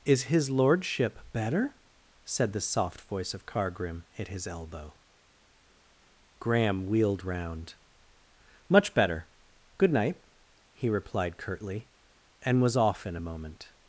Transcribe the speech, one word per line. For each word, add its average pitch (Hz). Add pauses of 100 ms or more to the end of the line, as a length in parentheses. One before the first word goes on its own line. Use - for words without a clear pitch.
'Is 131
his 143
lordship 135 (120)
better?' 135 (500)
said 110
the 104
soft -
voice 95
of 95
Cargrim 90 (120)
at 101
his 95
elbow. 80 (1400)
Graham 107
wheeled 101
round. 85 (920)
'Much 202
better; 85 (500)
good 101
night,' 127 (500)
he -
replied 95
curtly, 101 (540)
and 127
was 120
off 110
in 87
a 85
moment. 82 (160)